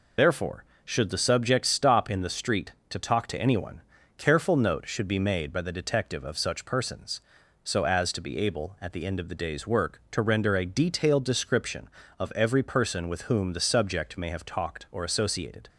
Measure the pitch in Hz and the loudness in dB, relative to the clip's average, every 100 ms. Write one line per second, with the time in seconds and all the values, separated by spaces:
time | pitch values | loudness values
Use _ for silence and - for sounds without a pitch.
0 | _ - 156 - 85 50 _ _ - - | _ 4 4 4 -6 -6 _ _ -4 0
1 | 101 92 - 123 117 127 - - 139 113 | 0 0 4 4 4 2 2 2 4 4
2 | - 95 90 - - 101 - - _ 98 | 2 -2 -2 -4 -2 -2 -2 -16 _ -10
3 | - 117 - - 120 110 - - - _ | 0 0 0 0 2 2 -2 -14 -20 _
4 | _ - - 160 180 160 107 78 - - | _ -2 4 4 4 4 4 0 -4 -6
5 | 95 98 101 92 73 92 87 87 - 117 | -2 0 2 0 -2 -4 -4 -6 -2 -2
6 | - 78 67 78 - 82 - 127 - - | -2 -8 -6 -4 -4 -4 -4 -4 -4 -10
7 | - - _ - _ _ - 104 82 92 | -10 -12 _ -20 _ _ -2 0 2 2
8 | 90 - 71 64 104 78 78 98 90 90 | 0 -4 -6 -2 -2 -2 -8 -8 -8 -6
9 | 87 95 87 87 85 76 - 113 80 - | -4 -4 -6 -6 -6 -6 0 0 0 -6
10 | _ - 107 107 104 95 92 110 175 - | _ -2 2 2 2 2 0 0 0 2
11 | 156 143 127 120 - 120 - - - - | 2 2 2 -2 2 0 0 -12 -14 -20
12 | - _ 95 - 110 135 127 131 113 92 | -20 _ -6 0 2 2 2 0 0 -2
13 | 85 85 - 117 92 85 - 123 101 90 | -4 -6 0 0 2 -2 2 2 2 -2
14 | 76 - 85 82 - - 82 - - - | -4 -6 -6 -6 -6 -4 -4 -8 -12 -6
15 | 85 - 104 - 67 - - | -2 0 0 -2 -6 -12 -20